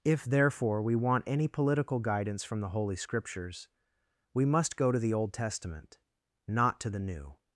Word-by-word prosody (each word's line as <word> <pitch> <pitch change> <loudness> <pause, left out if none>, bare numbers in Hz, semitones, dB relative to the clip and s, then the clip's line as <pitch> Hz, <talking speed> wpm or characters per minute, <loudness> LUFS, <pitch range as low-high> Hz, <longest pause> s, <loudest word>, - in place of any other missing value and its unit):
If 155 -2 +2
therefore 125 -5 +3
we 115 +2 +1
want 125 +2 +2
any 145 +4 +1
political 145 -3 +1
guidance 105 -3 -2
from 110 - -5
the 100 -1 -4
Holy 100 0 -2
Scriptures, 90 -3 -6 0.7
we 130 +2 +3
must 155 +3 +2
go 130 -3 +4
to 125 - +2
the 115 -2 0
Old 110 -1 0
Testament, 90 -9 -7 0.5
not 120 +4 +2
to 115 - -4
the 100 -1 -6
New. 75 -7 -8
115 Hz, 175 wpm, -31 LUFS, 100-130 Hz, 0.7 s, go